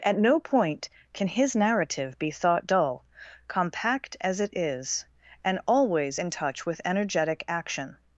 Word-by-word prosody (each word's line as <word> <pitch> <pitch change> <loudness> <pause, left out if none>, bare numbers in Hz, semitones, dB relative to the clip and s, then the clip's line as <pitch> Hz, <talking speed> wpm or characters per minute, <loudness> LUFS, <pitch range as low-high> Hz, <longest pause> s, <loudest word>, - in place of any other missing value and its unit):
At 205 0 +3
no 240 +9 +6
point 230 - +1 0.2
can 200 - -1
his 255 +7 +1
narrative 165 - +1
be 155 -1 -2
thought 170 +5 +2
dull, 185 - +2 0.4
compact 225 +9 -1
as 185 +2 -1
it 205 -1 0
is 140 -7 -2 0.4
and 190 -1 +1
always 170 - +3
in 175 - -3
touch 145 -5 -4
with 170 -2 -4
energetic 180 -4 0
action. 165 -5 -4
180 Hz, 145 wpm, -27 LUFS, 155-210 Hz, 0.4 s, no